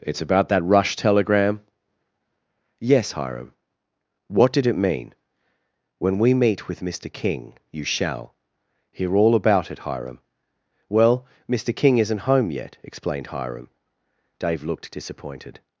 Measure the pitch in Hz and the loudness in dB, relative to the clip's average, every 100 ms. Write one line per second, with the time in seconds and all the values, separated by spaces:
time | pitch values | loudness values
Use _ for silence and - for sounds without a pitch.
0 | - - 76 92 95 95 87 101 95 - | -8 -8 2 2 4 0 4 4 2 0
1 | 110 101 98 104 101 104 _ _ _ _ | 2 2 2 2 2 -2 _ _ _ _
2 | _ _ _ _ _ _ _ _ 117 135 | _ _ _ _ _ _ _ _ 2 4
3 | 104 78 65 60 62 _ _ _ _ _ | 2 -6 -8 -8 -14 _ _ _ _ _
4 | _ _ _ 101 127 139 123 92 98 67 | _ _ _ 2 4 4 0 0 -2 -2
5 | 57 _ _ _ _ _ _ _ _ _ | -8 _ _ _ _ _ _ _ _ _
6 | 92 98 120 127 120 98 - 90 90 - | -2 2 2 4 2 0 -8 -8 -8 -8
7 | - - 104 69 57 _ _ 76 73 - | -12 -6 -4 -4 -10 _ _ -10 -6 -4
8 | 85 60 58 _ _ _ _ _ _ - | -4 -4 -12 _ _ _ _ _ _ -6
9 | 92 98 110 113 107 98 87 78 73 65 | 0 4 4 4 2 2 -2 -10 -8 -8
10 | 62 60 _ _ _ _ _ _ _ 107 | -10 -14 _ _ _ _ _ _ _ 4
11 | 113 127 _ _ - 120 - 117 143 123 | 4 2 _ _ -6 -4 -2 2 4 4
12 | 107 107 131 135 101 67 53 - - - | 2 -2 0 2 0 -4 -10 -16 -18 -8
13 | 87 71 65 73 64 60 64 _ _ _ | -6 -6 -8 -8 -8 -10 -16 _ _ _
14 | _ _ _ _ 87 82 76 80 - - | _ _ _ _ -4 -4 -4 -8 -8 -14
15 | - 73 73 69 - - _ _ | -12 -14 -14 -14 -16 -20 _ _